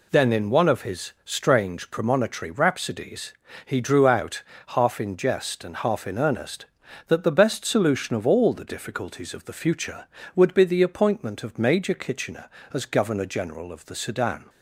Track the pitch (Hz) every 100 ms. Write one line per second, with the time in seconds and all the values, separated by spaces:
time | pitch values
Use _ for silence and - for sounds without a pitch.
0 | _ 147 127 113 104 135 175 123 117 90
1 | - _ - - - 127 98 87 - -
2 | 110 135 110 - 82 85 175 - - 85
3 | 76 - - _ _ - - 131 113 143
4 | 135 113 85 - - - - - 120 -
5 | 104 90 131 101 - - 90 82 120 104
6 | 101 98 156 101 78 - - _ - -
7 | - 165 170 147 214 - - 220 165 131
8 | - 117 113 220 214 104 - - - -
9 | 90 - 87 87 - - 160 160 - 87
10 | - - - - 180 196 185 180 180 -
11 | 208 202 117 104 113 - 117 185 180 175
12 | - 131 - 87 - - - 135 - 127
13 | 107 104 92 107 87 78 87 82 - -
14 | - 117 117 78 - _